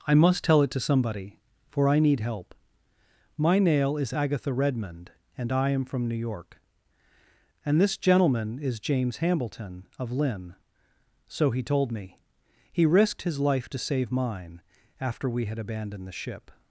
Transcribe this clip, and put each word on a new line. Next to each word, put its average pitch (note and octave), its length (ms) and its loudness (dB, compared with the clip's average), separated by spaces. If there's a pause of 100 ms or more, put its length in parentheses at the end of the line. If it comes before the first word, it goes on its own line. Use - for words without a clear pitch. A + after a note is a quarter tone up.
I D3 60 4
must E3+ 300 6
tell D3+ 180 6
it C#3 100 2
to - 80 -4
somebody, A2 600 0 (300)
for C#3 180 0
I C#3+ 120 4
need D3 200 4
help. G#2+ 340 -8 (840)
My E3+ 220 4
nail D3+ 380 4
is C#3+ 160 -4
Agatha C#3+ 380 -2
Redmond, A2+ 600 -4 (260)
and B2 140 -4
I C3+ 180 0
am C3+ 160 0
from B2 220 -4
New A#2 80 -2
York; A2+ 440 -8 (1040)
and D3 140 2
this F#3+ 180 2
gentleman C3 640 2
is C3 200 -4
James B2+ 380 -2
Hambleton A2+ 680 -4 (140)
of A#2+ 120 -6
Lynn A2 440 -4 (760)
so D3 200 0
he B2 120 -4
told C#3 300 -2
me. G2+ 260 -10 (540)
He E3+ 120 4
risked F#3 360 2
his D#3 180 -4
life C#3 300 0
to - 80 -8
save B2+ 340 -2
mine, F#2+ 500 -4 (380)
after C3 300 -4
we A#2+ 160 -2
had A2 120 -6
abandoned G#2+ 480 -8
the F#2 60 -10
ship." - 400 -12 (180)